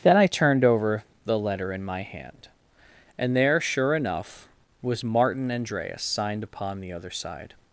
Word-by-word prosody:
Then - - +9
I 200 -2 +8
turned 145 -6 +4
over 110 -3 +4 0.2
the 115 - +1
letter 100 -3 -3
in 95 0 -7
my 95 -1 -6
hand, - - -14 0.7
and 125 0 0
there, 140 +6 +5
sure 140 0 +2
enough, 145 -6 -5 0.3
was 120 -1 -3
"Martin 125 +2 +1
Andreas" 120 -2 -5
signed 105 0 -2
upon 100 -2 -8
the 90 -1 -11
other 90 +1 -11
side. - - -9
115 Hz, 165 wpm, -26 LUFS, 100-130 Hz, 0.7 s, Then